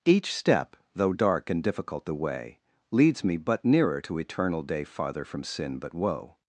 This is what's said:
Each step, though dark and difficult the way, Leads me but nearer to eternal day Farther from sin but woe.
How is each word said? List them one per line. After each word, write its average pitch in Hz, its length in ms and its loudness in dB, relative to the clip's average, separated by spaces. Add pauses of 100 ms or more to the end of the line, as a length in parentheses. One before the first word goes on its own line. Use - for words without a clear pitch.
Each 190 280 4
step, - 420 2 (200)
though 95 180 2
dark 92 400 2
and 85 140 0
difficult 92 420 -4
the 82 80 -4
way, 67 460 -6 (300)
Leads 143 320 4
me 87 140 0
but 113 300 -2
nearer 117 340 4
to 80 220 -6
eternal 85 420 -2
day 76 220 -4
Farther 71 420 -6
from 71 180 -10
sin 67 360 -8
but 71 160 -12
woe. 85 400 -4 (140)